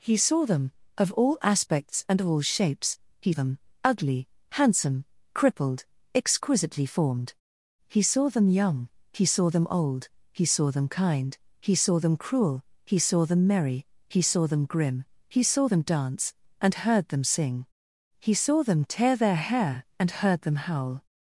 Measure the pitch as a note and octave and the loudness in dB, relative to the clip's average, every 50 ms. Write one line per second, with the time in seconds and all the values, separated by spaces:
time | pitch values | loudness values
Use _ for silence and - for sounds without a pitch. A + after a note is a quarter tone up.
0 | - A3+ A3 G#3 - - D#4 E4 D#4+ A#3 F3+ C#3+ C3+ C3 _ - - - _ - | 0 0 0 2 2 2 2 0 2 2 0 0 0 -4 _ -14 -20 -20 _ -2
1 | G3+ F3+ - - A#3+ C4+ D#4 D#4 - G3+ G#3 - - _ E3 C#3+ - - - - | -2 0 2 2 2 2 2 0 0 0 0 0 0 _ -2 -2 -2 -4 -8 -8
2 | - - F#3+ F#3+ G3 F3 D#3+ D3+ C#3+ - - - G#3 D#3 C#3 - - - - _ | -2 0 0 0 2 0 0 0 0 -2 -2 0 0 0 0 -2 -4 -6 -6 _
3 | - - _ _ - G3 D#3+ D3 C3+ C3 C3+ - - - - _ - C4 B3 - | -14 -20 _ _ -2 -2 0 0 -2 -4 -4 -6 -12 -20 -20 _ 0 0 0 0
4 | F3 C3+ C3 B2+ C3 _ - - _ _ - - C#4+ B3 F#3 - - C#3+ C3 C3 | -2 -2 -2 -4 -6 _ -20 -20 _ _ -2 2 2 2 2 2 0 -2 -2 -4
5 | C#3+ _ - - _ _ _ - - C4+ - - C#3+ C3+ C3 B2+ - _ _ _ | -6 _ -20 -20 _ _ _ 0 0 0 2 0 -2 -2 -2 -6 -10 _ _ _
6 | _ _ _ B3+ - - - - - - C#4+ G3+ - D#3 - C#3+ C#3 C3 - - | _ _ _ -10 -4 -4 -4 -4 -2 -2 0 0 0 -2 -2 -4 -6 -4 -2 -2
7 | D#3+ C3+ B2 B2 B2 - - _ _ _ _ _ _ _ _ _ _ _ - G#3+ | -2 0 -2 -4 -6 -8 -12 _ _ _ _ _ _ _ _ _ _ _ -2 0
8 | F#3+ - - C4 C#4 C#4+ - A#3+ G3+ F#3+ F#3 F#3+ G3+ F#3+ D3+ B2+ A#2+ - _ - | 0 2 0 0 0 0 2 2 2 4 4 2 2 0 -2 -4 -6 -10 _ -20
9 | - _ - - F#3+ D#3 - - F3+ E3+ D#3+ E3+ E3 - - F3+ D#3+ C#3 C3 B2+ | -20 _ -2 -2 0 0 2 0 0 2 2 0 0 0 0 -2 -2 -2 -4 -6
10 | B2+ - _ - - _ _ - F3 D3 - - D3+ C#3+ C3+ C#3 C#3 C#3 - F#3 | -8 -14 _ -20 -20 _ _ -2 -2 0 0 0 0 0 0 -2 -2 -2 -2 -2
11 | F#3+ F3+ D3+ C3+ C3 C3 - _ _ - _ _ - - F#3+ - - - F3 E3 | 0 0 0 -2 -2 -6 -8 _ _ -20 _ _ -2 0 0 0 2 0 0 2
12 | D#3+ E3 D#3+ - - - C4 C4 A3 D#3 C3 C3 _ - - _ _ - G#3 F3 | 2 2 0 0 -2 -2 0 0 0 0 0 -4 _ -16 -20 _ _ -2 0 0
13 | - - F#3 E3+ E3 D#3 F3 F3+ F3+ F#3+ G3+ F#3+ D#3 C3 B2+ C3 - _ - - | 0 2 2 0 2 2 2 2 4 4 2 2 0 0 -2 -4 -8 _ -20 -20
14 | _ _ - F#3+ E3 - - F#3 E3 D3+ D#3 D3+ C#3+ C#3 - E3 D#3 C3+ B2+ B2+ | _ _ 0 0 0 2 0 0 0 2 0 0 0 0 0 -2 -2 0 -2 -4
15 | C3+ _ - - _ _ - B3+ A#3+ - - C#4+ C#4 B3+ G3+ E3 C#3+ - E3+ D3 | -8 _ -20 -20 _ _ 0 0 0 2 2 0 2 2 2 0 2 0 -2 -2
16 | C3+ B2+ C3+ - - - - _ _ - - _ - F#3+ F#3+ - - A3+ A#3 G#3 | -2 -4 -4 -6 -6 -8 -8 _ _ -20 -8 _ 0 0 0 0 0 2 2 2
17 | E3 - D3+ C#3 C3 - - - D#3 B2+ B2 B2 B2+ _ _ _ _ _ _ _ | 0 0 -4 -2 -2 -2 -2 -2 -2 -2 -4 -6 -8 _ _ _ _ _ _ _
18 | _ _ _ _ - A3 G#3 - - - D4 D#4+ D4 A3+ F3+ D3+ C#3+ - - - | _ _ _ _ -2 0 0 0 2 2 2 2 2 2 2 0 0 -2 -2 0
19 | A#3 B3+ C4 A3 A#3 G#3 F#3 D#3 D#3 - A#3+ B3+ G#3 D3 B2+ B2 - _ _ _ | 2 2 2 2 2 2 2 0 -2 -2 -2 0 0 -2 -2 -6 -10 _ _ _
20 | F#3 E3+ - - - G3+ F3+ D#3+ - D#3 D3+ C#3+ - F3 E3 C#3+ C3 B2+ B2+ C3+ | -2 -2 -2 0 0 2 0 2 0 -2 -2 -2 -2 -4 -4 -4 -4 -4 -6 -10
21 | _ _ _ _ | _ _ _ _